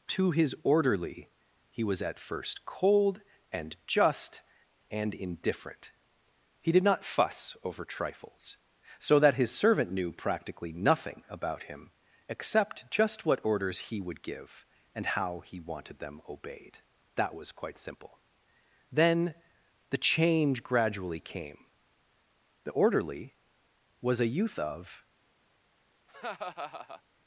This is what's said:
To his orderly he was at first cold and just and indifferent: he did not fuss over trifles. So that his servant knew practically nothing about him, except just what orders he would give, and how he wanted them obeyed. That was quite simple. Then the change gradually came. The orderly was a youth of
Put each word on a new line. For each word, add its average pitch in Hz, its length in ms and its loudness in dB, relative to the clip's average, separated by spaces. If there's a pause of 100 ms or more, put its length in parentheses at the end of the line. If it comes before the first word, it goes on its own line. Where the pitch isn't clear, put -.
To 190 240 2
his 147 320 2
orderly 127 640 2 (400)
he - 140 -4
was 98 180 0
at 82 180 -4
first - 460 -8
cold 202 560 2 (300)
and 80 240 -6 (120)
just - 560 0 (460)
and 107 240 -2
indifferent: - 800 -6 (680)
he - 120 0
did 175 120 4
not 196 220 2
fuss - 580 0
over 87 220 -6
trifles. - 720 -8 (420)
So 147 200 6
that 143 160 8
his 123 200 2
servant 160 360 4
knew 90 200 -2
practically 87 600 -2
nothing 104 560 2
about 87 360 -6
him, 73 280 -16 (380)
except - 640 -2
just - 340 0
what 143 180 2
orders 98 460 0
he 107 100 -4
would 87 220 -8
give, 71 440 -12 (280)
and 107 140 -6
how 90 320 -4
he 90 200 -14
wanted 80 380 -10
them 73 320 -12
obeyed. 71 500 -14 (360)
That 95 180 0
was 80 180 -10
quite - 280 -8
simple. - 400 -12 (720)
Then 165 420 2 (560)
the 139 80 -2
change 160 640 2
gradually 101 580 0
came. 78 460 -12 (1000)
The - 80 -8
orderly 120 680 0 (680)
was 123 160 2
a 117 80 2
youth 170 320 -2
of 76 440 -8 (2250)